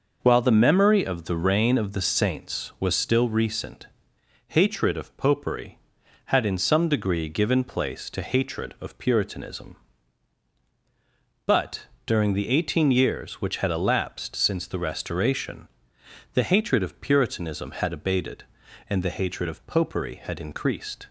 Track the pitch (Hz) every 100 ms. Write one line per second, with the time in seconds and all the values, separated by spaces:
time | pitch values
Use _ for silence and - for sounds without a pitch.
0 | _ _ 123 120 123 107 120 180 202 214
1 | - 87 82 85 90 101 117 127 104 101
2 | - - 101 78 - - - _ 95 -
3 | - 117 120 110 113 110 62 - - _
4 | _ _ _ _ _ 156 208 - 101 80
5 | 76 - 139 139 - 65 60 - _ _
6 | _ _ - 131 113 95 - 156 170 139
7 | 101 85 80 80 107 127 127 - 71 67
8 | - - - 131 135 - 65 - - -
9 | - 117 95 - 53 - - - _ _
10 | _ _ _ _ _ _ _ _ _ _
11 | _ _ _ _ - 175 73 - - -
12 | - 113 104 98 101 139 160 165 151 127
13 | 127 69 87 - 98 - 92 82 98 123
14 | 73 - - - - 95 - 87 82 -
15 | - 87 113 135 - - 85 _ _ _
16 | - - _ - 110 202 214 117 87 -
17 | - 143 123 - 82 76 67 - 90 80
18 | 95 95 62 - - _ - - - 98
19 | 87 - 92 - 87 80 - 160 165 87
20 | 65 - - 87 76 - 139 110 - -
21 | -